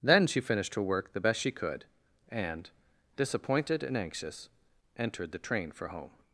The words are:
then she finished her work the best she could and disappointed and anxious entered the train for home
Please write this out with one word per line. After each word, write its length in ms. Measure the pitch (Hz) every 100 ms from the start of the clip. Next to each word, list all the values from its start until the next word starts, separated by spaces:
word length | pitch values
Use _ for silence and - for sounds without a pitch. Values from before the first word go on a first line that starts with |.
then 240 | 127 190 175
she 140 | 135
finished 340 | - 107 95
her 60 | -
work 320 | 98 95 -
the 80 | 98
best 200 | 104 113
she 120 | 135
could 340 | - 87 - - _ _ _ _
and 400 | 113 90 80 95 _ _ _ _
disappointed 680 | - 139 - - 139 151 160
and 140 | - 127
anxious 520 | 85 - 78 - - _ _ _ _
entered 360 | - 117 - 85
the 80 | 90
train 320 | - 113 82
for 180 | - 82
home 220 | 82 69 - _